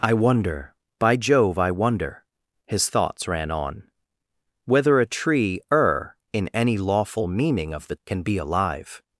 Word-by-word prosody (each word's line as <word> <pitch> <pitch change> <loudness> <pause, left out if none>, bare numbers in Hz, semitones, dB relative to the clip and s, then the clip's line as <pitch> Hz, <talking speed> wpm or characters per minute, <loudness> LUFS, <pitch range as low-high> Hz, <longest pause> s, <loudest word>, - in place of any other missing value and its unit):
"I 115 0 +4
wonder; 105 - +1 0.3
by 115 +1 +5
Jove, 120 -7 +3
I 90 0 +2
wonder," 110 +4 -2 0.4
his - - +1
thoughts - - -1
ran 80 -3 -3
on, 75 -3 -6 0.8
"whether 140 +2 +5
a 120 - +4
tree 115 - 0
er - - +2 0.2
in 100 -5 -2
any 115 -2 +1
lawful 100 +2 -1
meaning 105 - -1
of 75 -1 -10
the - - -7
can 95 -3 -5
be 105 +1 -1
alive. 95 -5 -3
105 Hz, 150 wpm, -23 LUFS, 90-120 Hz, 0.8 s, by